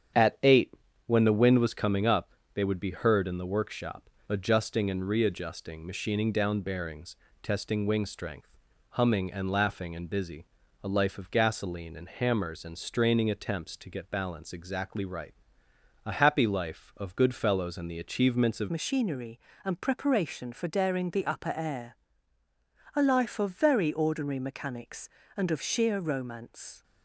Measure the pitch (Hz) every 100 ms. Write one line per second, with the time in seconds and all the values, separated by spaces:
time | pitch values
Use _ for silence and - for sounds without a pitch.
0 | _ 123 110 - 139 131 - - _ _
1 | - 117 110 107 123 123 117 - 107 98
2 | 110 98 - _ _ - 98 92 95 85
3 | 113 107 92 90 90 104 104 - 85 -
4 | - _ - 104 95 110 - 113 101 92
5 | 92 110 110 90 85 - - 80 85 90
6 | - 104 113 104 104 104 92 92 85 76
7 | 82 - _ _ - 101 - 107 104 107
8 | 101 - 85 71 _ - _ _ _ -
9 | 120 104 92 98 95 98 104 - 87 85
10 | 85 101 87 78 - _ _ _ 98 101
11 | 98 - 92 117 110 - 92 87 82 80
12 | 87 - 123 117 87 80 85 82 - -
13 | 117 117 110 98 - 98 80 - 98 95
14 | 90 98 92 80 78 87 85 92 92 -
15 | 98 87 78 _ _ _ _ _ _ _
16 | 110 104 147 - 110 98 85 - - -
17 | 98 - 127 127 135 95 87 87 85 82
18 | - - 127 120 113 - 101 165 - 269
19 | 220 135 117 113 _ - 196 180 - 254
20 | 285 247 156 - 123 - 165 202 190 185
21 | 180 196 185 - - - 160 131 120 _
22 | _ _ _ _ _ _ _ _ - 294
23 | 277 262 233 - 202 185 302 254 160 160
24 | 156 156 143 135 131 - 139 120 117 -
25 | - _ _ - 180 156 - - 226 202
26 | 165 135 123 117 117 - - - _ _